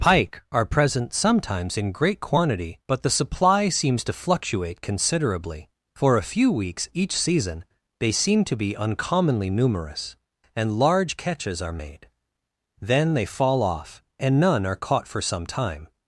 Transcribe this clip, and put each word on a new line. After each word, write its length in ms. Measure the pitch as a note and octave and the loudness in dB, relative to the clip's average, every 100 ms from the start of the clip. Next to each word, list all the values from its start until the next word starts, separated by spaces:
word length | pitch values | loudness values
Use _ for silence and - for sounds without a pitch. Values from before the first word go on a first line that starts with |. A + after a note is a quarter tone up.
Pike 400 | F3 F3+ G2+ - _ | 6 4 2 -6 _
are 140 | B2 | -2
present 480 | A2 - C#3+ C3 A#2+ | 2 2 2 2 -4
sometimes 640 | - G#3 A#3 - F#2+ F#2 - | 0 4 2 2 -4 -2 -2
in 140 | G2+ | -4
great 280 | F#2 E3+ G#3 | 0 0 0
quantity, 600 | - D#3 E3+ G2 E2 - - | 0 2 2 0 -4 -10 -4
but 160 | C3 | -2
the 60 | C#3 | 0
supply 600 | - D3 - F3+ G3+ G#3 | 0 -2 2 4 4 2
seems 340 | - D3 A#2+ | 0 0 0
to 80 | - | -2
fluctuate 680 | - - - - G2+ E2+ F2 | -4 0 -2 0 -2 -4 -6
considerably. 880 | - G2+ - E3 C#3 F2+ E2+ D#2 - _ _ | -6 -2 0 0 0 -2 -6 -10 -14 _ _
For 220 | - C#3 A#2 | 0 4 4
a 60 | |
few 280 | F2+ G#3+ C4 | 2 2 2
weeks 380 | C#3+ F#2 - - | 2 -2 -6 -8
each 240 | E3 G3 | -4 -4
season 500 | - - E3+ F#2+ E2 - _ _ _ | -2 0 0 0 -6 -14 _ _ _
they 120 | A#2 | -2
seem 320 | G#2 - G#3+ | 0 2 2
to 100 | G3 | 2
be 200 | A2+ G2+ | -2 -2
uncommonly 760 | G#2 G#2+ G#2 - F3 F3 A#2 F#2+ | -2 -2 -2 0 2 2 2 0
numerous, 640 | G2 B2+ F#2+ D#2 - - - _ _ _ | 2 2 0 -4 -10 -12 -14 _ _ _
and 240 | - A2 G#2+ | -4 -2 2
large 380 | C#3+ F#3 F3+ - | 2 2 0 -4
catches 440 | F3 E3 G2+ E2+ | -6 -6 -6 -4
are 160 | E2+ | -6
made. 320 | E2 D2+ D2+ - _ _ _ _ _ _ _ | -6 -10 -16 -20 _ _ _ _ _ _ _
Then 320 | G2+ C3 D#3+ | 0 0 2
they 120 | D3+ | 0
fall 360 | G2+ - C3 C3+ | -2 -2 0 2
off, 400 | G2+ D#2+ - - _ _ | 0 -2 -10 -20 _ _
and 180 | C3+ C3+ | 2 4
none 260 | F#3 C3 | 4 2
are 120 | F#2+ F#2+ | -2 -4
caught 320 | - C3 - | -2 -2 -2
for 120 | G#2+ | -6
some 240 | - F#2 | -4 -6
time. 440 | E2+ - A2+ D2+ D#2+ _ | -6 -4 -6 -6 -14 _